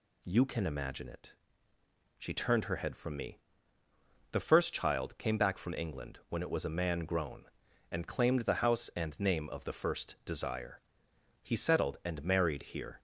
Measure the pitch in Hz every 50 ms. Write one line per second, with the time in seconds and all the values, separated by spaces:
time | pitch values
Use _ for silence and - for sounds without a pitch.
0 | _ _ _ _ _ - 90 113 135 131 - 120 98 82 73 71 69 67 67 -
1 | 71 62 - - - - - _ _ _ _ _ _ _ _ _ _ _ _ _
2 | _ _ _ _ - - 85 - - - 120 113 - - 95 - - 76 69 -
3 | - 80 76 69 65 58 - - _ _ _ _ _ _ _ _ _ _ _ _
4 | _ _ _ _ _ _ - 101 - - 156 170 170 - - - - 78 73 67
5 | 67 67 - - - 110 110 107 107 98 - - - 87 - - 82 82 - 62
6 | 60 58 - - _ _ 87 85 85 85 80 80 - 82 80 87 90 90 87 85
7 | 82 80 87 82 76 65 58 53 - - _ _ _ _ _ _ _ _ 90 87
8 | 82 - - - 120 123 131 127 110 - 92 - - 120 120 113 - - _ 90
9 | 82 78 76 - 98 98 90 80 76 73 73 73 - 78 76 - - 85 78 -
10 | - - - _ _ - 82 - 76 67 64 64 62 62 - - _ _ _ _
11 | _ _ _ _ _ _ _ _ _ - 120 107 - - 165 - 78 69 - -
12 | _ 87 82 73 71 87 95 95 90 82 73 69 - - - 71 58 57 60 -